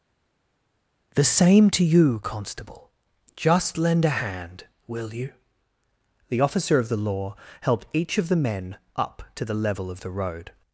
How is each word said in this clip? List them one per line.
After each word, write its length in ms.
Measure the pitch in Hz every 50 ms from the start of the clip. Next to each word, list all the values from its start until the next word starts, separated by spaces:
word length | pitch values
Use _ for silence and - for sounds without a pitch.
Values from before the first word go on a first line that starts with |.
| _ _ _ _ _ _ _ _ _ _ _ _ _ _ _ _ _ _ _ _ _ _ _
'The 100 | - 143
same 460 | - - - 180 175 196 214 214 202
to 140 | - - 175
you, 340 | 160 160 175 165 143 117 107
constable. 720 | 104 - 113 107 98 - - - 104 - - - - _ _ _ _ _ _ _ _ _ _
Just 400 | - - 156 170 180 - - -
lend 280 | 160 165 170 165 170 160
a 180 | 156 135 -
hand, 420 | 131 104 92 92 87 85 90 87 - _ _ _ _
will 260 | - 117 117 113 107
you?' 220 | 110 120 127 143 _ _ _ _ _ _ _ _ _ _ _ _ _ _ _ _ _ _ _
The 120 | _ 123 117
officer 380 | 139 139 - 202 - - 160
of 100 | 135 117
the 140 | 113 120 104
law 340 | 104 107 98 95 98 98 - - - - - -
helped 260 | - - 120 - - - -
each 260 | 156 170 - - 214
of 80 | 175
the 80 | 165 185
men 420 | 170 143 120 104 95 92 90 98 - _ _ _
up 280 | - - - - - - - _
to 100 | - -
the 120 | 107 107
level 340 | 107 107 107 98 95 95 92
of 120 | 92 87
the 100 | - 95
road. 400 | 90 98 98 92 82 85 82 - _ _ _ _